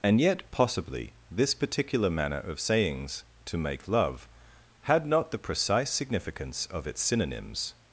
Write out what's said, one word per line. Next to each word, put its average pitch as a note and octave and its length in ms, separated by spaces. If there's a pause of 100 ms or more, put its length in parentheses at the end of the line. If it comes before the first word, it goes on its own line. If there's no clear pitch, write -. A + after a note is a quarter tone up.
And G#2 160
yet F3+ 320
possibly D2 600 (160)
this A#2 240
particular C3+ 560
manner D2 300
of D2+ 200
sayings C#2+ 640 (220)
"to - 120
make D2 300
love" E2 400 (540)
had D#3 240
not D3+ 260
the - 60
precise G#2+ 540
significance G2+ 760
of D#2+ 200
its - 140
synonyms. A#1+ 760 (180)